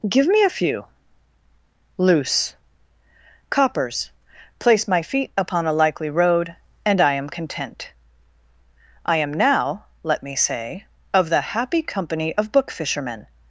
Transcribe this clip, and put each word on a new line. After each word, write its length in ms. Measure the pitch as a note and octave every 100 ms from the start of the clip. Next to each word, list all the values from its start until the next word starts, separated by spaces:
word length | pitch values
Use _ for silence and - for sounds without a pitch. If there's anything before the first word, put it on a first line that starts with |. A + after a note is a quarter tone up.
| G#3
Give 160 | C4
me 180 | C#4+ G#4+
a 60 | G4+
few" 380 | - E3+ A2 - _ _ _ _ _ _ _ _ _ _ -
loose" 580 | F#3 E3 C3 - - - _ _ _ _ _ _ - _ _
coppers, 580 | C#4 C4+ - B2 - - _ _ - - _
place 300 | A#3+ A3 -
my 160 | F3+
feet 280 | D#3+ C4+ C4+ -
upon 300 | F#3+ F3 E3
a 60 |
likely 360 | D#3 D#3 D#3 D3+
road, 460 | D3+ F3 E3+ E3+ F3 _ _
and 160 | - F#3+
I 140 | D3+
am 160 | C#3 C#3+
content. 640 | - D#3+ - B2+ - - _ _ _ _ _ _ _ _ _ _ -
I 120 | - D#3+
am 140 | D3
now, 540 | D3+ C4 G#3+ B2+ F#3 _ _
let 220 | D#3+ D3+
me 120 | C#3
say, 500 | C3+ - B2 A2+ F3 _ _ _
of 160 | F#3 D#3+
the 120 | D#3
happy 420 | - G#3+ B3+ E4
company 520 | D4+ G3+ F3 D#3+ D#3+
of 160 | - G#3+
book 200 | F#3 F3+
fishermen. 560 | - D3+ D3 C3 A2+ - _ _